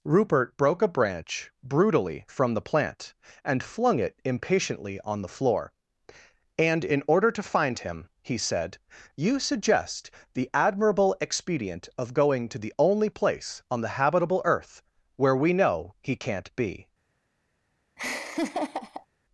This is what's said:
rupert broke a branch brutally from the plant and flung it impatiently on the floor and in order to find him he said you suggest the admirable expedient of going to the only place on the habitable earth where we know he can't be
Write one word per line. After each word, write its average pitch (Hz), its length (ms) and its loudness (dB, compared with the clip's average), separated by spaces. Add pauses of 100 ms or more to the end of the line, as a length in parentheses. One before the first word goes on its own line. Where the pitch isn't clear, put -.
rupert 156 540 2
broke 147 240 4
a 220 60 4
branch 101 640 -2 (120)
brutally 135 640 2
from 123 260 0
the 104 80 0
plant - 540 -2 (280)
and 131 200 -2
flung 226 340 0
it 90 260 -2
impatiently 120 760 -2
on 104 220 -6
the 90 120 -10
floor 107 400 0 (840)
and 160 280 2
in 139 240 0
order 190 240 4
to 214 100 -6
find 143 380 0
him 85 280 -10 (140)
he 120 160 -6
said 87 400 -4 (380)
you 233 240 -2
suggest 196 720 -2 (220)
the 131 200 -2
admirable 196 680 2
expedient 113 800 -6
of 123 160 -6
going 135 360 2
to 120 100 -10
the 107 180 -10
only 202 320 4
place - 600 -4
on 123 80 -2
the 110 160 -4
habitable 165 480 2
earth - 400 -2 (320)
where 131 220 4
we 160 160 2
know 98 480 0
he 131 160 -4
can't 95 400 -6
be 98 320 -6 (2500)